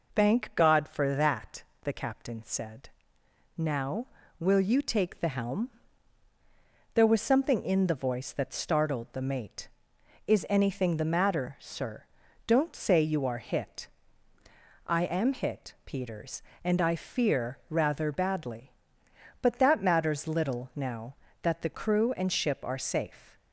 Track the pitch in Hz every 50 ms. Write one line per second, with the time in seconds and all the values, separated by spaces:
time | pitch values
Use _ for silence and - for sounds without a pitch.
0 | _ _ - - 208 208 220 247 - - - - 165 156 156 151 147 - - -
1 | 143 139 143 135 151 151 127 107 - - - - - _ _ _ _ 147 139 -
2 | - 120 110 _ _ - 117 113 113 - - - 117 110 110 123 - - _ _
3 | _ _ _ _ _ _ _ _ _ _ _ - 160 156 147 139 135 135 151 214
4 | 254 - - - - - _ _ 165 180 196 196 190 190 233 277 - - - 220
5 | 185 170 - - - 160 127 131 117 117 135 185 233 277 _ - _ _ _ _
6 | _ _ _ _ _ _ _ _ _ _ _ _ _ _ _ _ _ _ _ 233
7 | 226 220 226 220 - - 262 269 262 - 262 170 - - 190 190 190 170 156 135
8 | - 131 123 123 131 - - - 135 - - - - - 165 151 156 147 143 120
9 | 117 - - 131 131 135 139 127 110 - _ - - - _ _ _ _ _ _
10 | _ _ - - - - 214 190 180 - 202 202 202 196 190 - 190 175 165 151
11 | 156 160 170 175 196 202 175 156 127 131 135 - - - - - 135 113 107 -
12 | - _ _ _ _ _ _ - _ - 226 254 320 - - - - - 185 165
13 | 156 156 156 147 135 127 120 113 - - - 143 107 - _ - - - _ _
14 | _ - _ _ _ _ _ _ _ - - - - - - _ _ - 170 165
15 | 175 - 156 185 220 262 269 - - 131 98 - _ - - _ _ - - 135
16 | 127 117 110 104 - - - - - - - - - 180 180 175 175 165 170 165
17 | - - - - 240 214 156 127 117 120 135 - _ _ 156 165 156 147 147 139
18 | 156 151 143 - 180 190 190 180 151 123 113 117 127 - _ _ _ _ _ _
19 | _ _ _ - - - _ _ - 240 - - 262 269 311 208 185 190 170 165
20 | 156 156 151 143 - 160 156 165 156 143 123 240 131 127 _ 143 139 127 117 113
21 | 113 127 - _ - _ _ _ - 170 165 - - 156 - - - 220 208 208
22 | 226 240 - - 185 185 - - - 156 139 - - - 131 143 - - - 156
23 | 110 - - - - - - _ _ _